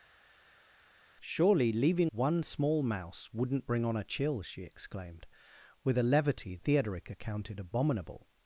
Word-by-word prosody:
"Surely 160 - +4
leaving 165 +8 +3
one 155 +7 +1
small 150 0 +1
mouse 95 -7 -4
wouldn't 125 +3 -2
bring 120 -1 0
on 115 -1 0
a 105 - -2
chill," 140 -3 -1
she - - -9
exclaimed, 85 -4 -9 0.6
with 130 -1 +2
a 125 - +4
levity 120 -9 +2
Theodoric 110 -9 0
accounted 105 0 -7
abominable. 110 - -2
120 Hz, 130 wpm, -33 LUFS, 105-145 Hz, 0.6 s, Surely